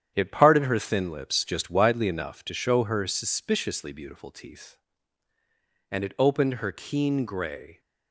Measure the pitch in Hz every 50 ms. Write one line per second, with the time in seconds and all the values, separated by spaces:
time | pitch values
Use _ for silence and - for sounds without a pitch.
0 | _ _ _ 101 95 - - - 151 151 156 147 143 127 123 107 - - 113 98
1 | 92 87 78 71 67 _ - - - - 90 82 - - 87 92 104 117 117 120
2 | 113 98 85 80 76 71 - - - - 90 - - 123 123 123 117 101 110 104
3 | 98 90 - - - - - - _ - 220 - - 104 - - - 73 71 71
4 | 71 69 71 - - 69 _ - - - - - - - - _ _ _ _ _
5 | _ _ _ _ _ _ _ _ _ _ _ _ _ _ _ _ _ _ 98 95
6 | 98 98 - - 135 143 139 - 139 135 127 110 110 98 - - - - - 143
7 | 143 143 143 139 127 104 101 92 87 78 73 69 73 76 80 _ _ _ _ _
8 | _ _